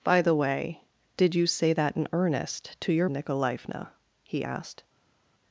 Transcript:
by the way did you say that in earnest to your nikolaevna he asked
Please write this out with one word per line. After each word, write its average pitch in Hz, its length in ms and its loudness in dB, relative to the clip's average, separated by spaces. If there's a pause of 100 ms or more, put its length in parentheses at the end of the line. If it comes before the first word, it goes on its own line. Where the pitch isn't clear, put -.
by 180 200 4
the 165 100 4
way 143 480 0 (340)
did 180 200 4
you 170 100 4
say 165 280 0
that 151 220 0
in 156 160 -2
earnest 165 680 -2
to - 140 0
your 170 160 2
nikolaevna 135 840 -4 (320)
he 143 200 -4
asked - 420 -8 (680)